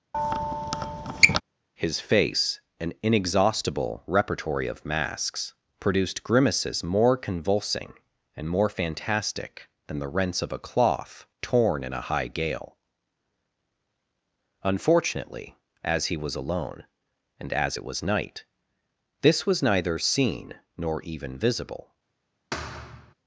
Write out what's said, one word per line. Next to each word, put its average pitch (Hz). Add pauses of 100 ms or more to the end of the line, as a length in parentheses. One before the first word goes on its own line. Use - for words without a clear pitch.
(1800)
His 82
face, - (200)
an 82
inexhaustible 92
repertory 78
of 62
masks, - (280)
produced 95
grimaces 107
more 110
convulsing 98 (420)
and 78
more 98
fantastic - (220)
than 76
the 71
rents 90
of 78
a 65
cloth - (160)
torn 98
in 64
a 62
high 69
gale. 78 (1900)
Unfortunately, 98 (260)
as 82
he 85
was 73
alone, 67 (560)
and -
as 71
it 50
was 64
night, 87 (800)
this 160
was 180
neither 90
seen 87 (240)
nor 80
even 69
visible. - (1300)